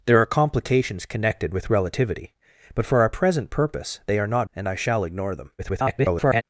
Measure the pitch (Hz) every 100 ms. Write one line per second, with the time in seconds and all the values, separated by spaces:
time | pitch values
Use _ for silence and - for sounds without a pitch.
0 | - 117 113 - 151 123 - 131 - 92
1 | - 110 110 - 82 92 - 107 92 -
2 | 117 82 - _ _ _ - - - 127
3 | 110 - 185 165 107 - 156 - - -
4 | - 104 104 120 113 - 98 95 - 113
5 | 90 90 98 87 69 - - 95 - -
6 | 131 85 143 117